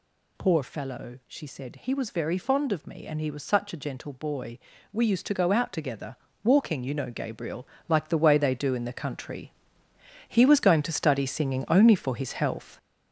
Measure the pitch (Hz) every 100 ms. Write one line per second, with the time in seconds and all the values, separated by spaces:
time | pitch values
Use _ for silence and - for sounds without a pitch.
0 | _ _ _ _ 190 165 127 160 135 123
1 | 123 127 _ - 147 - 131 - - 269
2 | 233 175 151 180 - 277 285 185 - -
3 | - 151 156 147 - 202 - 156 143 131
4 | 147 127 151 143 120 120 _ - _ 208
5 | 233 185 - 190 180 214 247 - 135 107
6 | 104 - _ _ 214 277 - 139 123 147
7 | 123 117 110 113 117 101 - - - 156
8 | - 160 156 147 139 131 139 127 120 -
9 | 139 - - 123 - _ _ _ _ _
10 | - - - - 262 294 196 160 147 -
11 | 160 139 135 - 139 131 - 180 226 202
12 | - 113 131 - 143 - - - _ _
13 | _